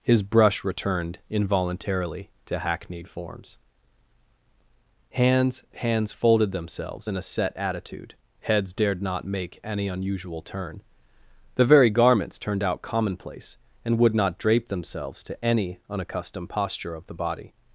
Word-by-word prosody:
His 115 -4 +5
brush 105 0 +5
returned 90 -2 -2
involuntarily 95 -3 -1 0.2
to - - -2
hackneyed 85 -2 -4
forms: - - -12 1.5
hands 130 0 +3
hands 110 -3 -1
folded 110 -4 +4
themselves 90 +4 -6
in 95 -3 -2
a - - -4
set - - -2
attitude; - - -6 0.3
heads 100 -4 +1
dared 100 -3 +1
not 95 -2 -3
make 95 -2 -5
any 100 -2 -2
unusual 95 -3 -5
turn; 90 -5 -8 0.7
the 125 - +6
very 135 -3 +9
garments 120 0 +4
turned 100 -1 -3
out 90 -3 -1
commonplace, 105 -5 -4 0.3
and 115 -1 +1
would 115 -2 +6
not 95 -5 +1
drape 115 +2 +2
themselves 90 -4 -6
to 120 - -9
any 100 -6 +1
unaccustomed - - -6
posture 85 - -3
of 80 +1 -12
the - - -12
body. - - -5
100 Hz, 135 wpm, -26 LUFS, 90-115 Hz, 1.5 s, very